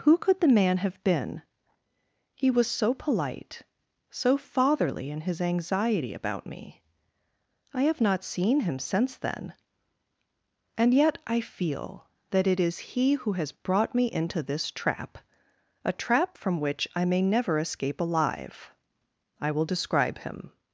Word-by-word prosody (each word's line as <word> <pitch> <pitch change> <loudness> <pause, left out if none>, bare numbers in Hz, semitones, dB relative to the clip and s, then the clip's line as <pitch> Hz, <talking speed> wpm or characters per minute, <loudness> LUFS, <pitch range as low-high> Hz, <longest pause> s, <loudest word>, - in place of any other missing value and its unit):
"Who 310 +2 +8
could 380 -1 +2
the 335 - +5
man 195 -8 +6
have 185 0 -4
been? 185 -3 0 0.9
He 265 - +2
was 240 -2 +3
so 235 +1 +1
polite, 290 - -3 0.5
so 255 +2 +2
fatherly 265 - 0
in 150 +1 -6
his 175 0 -4
anxiety 175 - -1
about - - -5
me. - - -13 0.9
I 255 - -1
have 310 -2 +1
not 195 -4 +2
seen 220 +13 +1
him 155 - -2
since 245 - 0
then. - - -6 1.2
And 240 +2 +5
yet 295 +3 +5
I 230 +1 0
feel 170 -9 -6 0.2
that 190 0 +2
it 185 0 +2
is 170 -1 -2
he 260 +3 +3
who 235 -7 -2
has 155 -5 -3
brought 200 +7 0
me 245 -1 +2
into 165 -2 -2
this 145 +3 -3
trap, - - -4 0.7
a - - +1
trap 340 +10 +1
from 175 -6 -2
which 145 0 -1
I 175 - +1
may 180 +1 +2
never 190 -4 +2
escape 145 -2 -3
alive. 160 - -2 0.7
I 150 +1 0
will 155 +2 0
describe 180 +1 0
him. - - -11
190 Hz, 150 wpm, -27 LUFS, 170-250 Hz, 1.2 s, Who